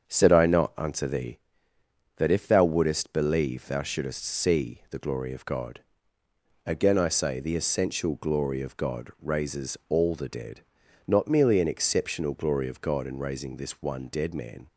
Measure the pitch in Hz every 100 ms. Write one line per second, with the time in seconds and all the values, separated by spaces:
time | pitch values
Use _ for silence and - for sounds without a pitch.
0 | _ - 92 85 82 85 - - 78 -
1 | 69 67 62 62 _ _ _ _ _ _
2 | _ _ 80 95 - 101 87 80 78 78
3 | - 78 76 80 69 62 - 69 69 -
4 | 67 - - - 90 82 62 60 _ 78
5 | 73 65 64 65 - 65 60 64 _ _
6 | _ _ _ _ _ _ - 80 98 101
7 | 85 - 76 65 73 82 - - 92 -
8 | 87 71 78 76 71 67 67 - 69 60
9 | 62 _ 73 76 73 69 65 - _ 80
10 | 85 78 67 62 57 - _ _ _ _
11 | - 101 - 151 131 101 80 - - 95
12 | - - 76 69 80 69 65 62 80 71
13 | 65 65 69 67 69 64 69 - 71 67
14 | 65 76 82 80 58 53 60